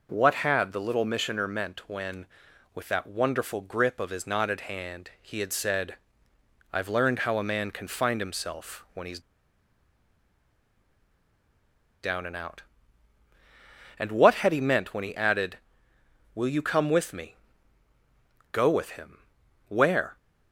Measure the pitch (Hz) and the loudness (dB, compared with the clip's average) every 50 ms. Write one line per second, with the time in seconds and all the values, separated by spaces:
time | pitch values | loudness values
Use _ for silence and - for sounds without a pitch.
0 | _ - - 104 123 143 - - - 147 143 127 101 95 95 101 98 113 120 117 | _ -6 2 6 6 6 6 4 0 2 2 2 2 0 -2 -6 -4 0 0 0
1 | 113 110 113 110 - - 110 107 101 98 101 107 101 92 - - - - 104 98 | 0 0 0 -2 -2 -2 -2 -2 -2 -2 -2 -4 -6 -6 -8 -16 -14 -10 -8 -6
2 | 95 95 95 92 90 _ - - - - - - _ _ _ 90 92 - 101 92 | -6 -8 -8 -10 -14 _ -20 -20 -20 -20 -20 -20 _ _ _ -14 -4 -2 -2 -2
3 | - - 101 107 127 135 131 127 120 - - 104 98 95 - 113 123 127 - - | -2 -6 -2 0 0 2 2 0 -4 -4 -6 -8 -8 -6 -6 -2 -2 -2 -2 -4
4 | 98 90 95 90 - 98 101 104 107 104 101 98 - - 98 95 90 90 87 87 | -6 -6 -6 -8 -4 -2 0 0 0 0 -2 -4 -6 -10 -8 -8 -8 -10 -12 -12
5 | 92 - - _ _ - - 107 101 95 - - - 104 98 95 92 90 - _ | -16 -20 -20 _ _ -10 -6 -6 -4 -4 -4 -4 -2 -2 -2 -2 -4 -6 -10 _
6 | _ _ _ _ _ _ _ _ _ _ _ _ _ _ - 92 95 101 104 117 | _ _ _ _ _ _ _ _ _ _ _ _ _ _ -4 -4 -2 0 2 2
7 | 127 131 127 120 - 117 113 107 101 104 104 107 104 101 - - 101 - - - | 4 4 2 2 0 0 0 0 0 0 -2 -2 -2 -4 -6 -10 -10 -10 -2 0
8 | 127 120 120 110 101 92 87 - - 90 80 82 - - - - - _ _ 95 | 0 0 2 0 -4 -6 -6 -8 -8 -8 -10 -10 -12 -14 -16 -18 -18 _ _ -12
9 | 87 90 87 87 - _ _ _ _ _ _ _ _ _ _ _ _ _ _ _ | -10 -10 -10 -12 -16 _ _ _ _ _ _ _ _ _ _ _ _ _ _ _
10 | _ _ _ _ _ _ _ _ _ _ _ _ _ _ _ _ _ _ _ _ | _ _ _ _ _ _ _ _ _ _ _ _ _ _ _ _ _ _ _ _
11 | _ _ _ _ _ _ _ _ _ _ _ _ _ _ _ _ _ _ _ _ | _ _ _ _ _ _ _ _ _ _ _ _ _ _ _ _ _ _ _ _
12 | - 95 92 90 87 87 87 87 85 85 - - - _ _ _ _ _ _ _ | -6 -4 -4 -4 -6 -8 -8 -8 -10 -10 -12 -16 -20 _ _ _ _ _ _ _
13 | _ _ _ _ _ _ _ _ _ - - - - - - - - - - - | _ _ _ _ _ _ _ _ _ -20 -20 -20 -20 -20 -20 -20 -20 -20 -8 -6
14 | 110 107 107 110 147 220 - - - 190 165 143 135 135 135 110 92 - - 104 | -6 -4 6 8 8 8 8 8 2 2 2 4 2 4 4 2 2 0 -6 -4
15 | 98 101 - - 107 107 104 101 95 90 - - _ _ _ _ _ _ _ _ | -4 -4 -4 0 2 2 4 2 0 -2 -4 -14 _ _ _ _ _ _ _ _
16 | _ _ _ _ _ _ - 110 120 131 143 151 147 - - 160 151 151 151 170 | _ _ _ _ _ _ -4 -2 -2 0 0 0 -2 2 2 2 4 4 2 2
17 | 165 - - 90 80 - - _ _ _ _ _ _ _ _ _ _ _ _ _ | 2 0 -10 -12 -12 -14 -18 _ _ _ _ _ _ _ _ _ _ _ _ _
18 | _ _ _ _ _ _ _ _ _ _ - 110 117 151 165 107 80 - - - | _ _ _ _ _ _ _ _ _ _ 0 4 4 4 4 2 -2 -4 -12 -14
19 | 78 73 - - _ _ _ _ _ _ _ _ _ _ 101 110 135 165 185 131 | -14 -16 -20 -20 _ _ _ _ _ _ _ _ _ _ 4 4 4 6 4 0
20 | - - - _ _ _ _ _ _ _ | 0 -2 -10 _ _ _ _ _ _ _